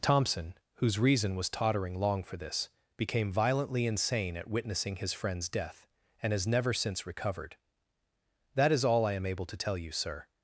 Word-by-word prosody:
Thompson, 120 - +3 0.2
whose 110 -4 +2
reason 115 -6 +5
was 90 -2 -1
tottering 100 -5 -1
long 100 -1 +1
for - - -10
this, - - -3 0.3
became 110 -4 0
violently 125 +4 +2
insane 105 -4 +1
at 85 +6 -8
witnessing 105 -4 -2
his 95 -1 -2
friend's 90 -5 -3
death, - - -6 0.3
and 115 -2 0
has 100 -2 0
never 125 +1 +3
since 110 -4 -1
recovered. - - -5 1.0
That 140 +3 +6
is 145 -4 +4
all 115 -3 +5
I 105 - +1
am 95 -1 -3
able 95 0 -3
to - - -10
tell 100 -3 -2
you, 85 -2 -9
sir." - - -3
105 Hz, 180 wpm, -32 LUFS, 95-120 Hz, 1.0 s, That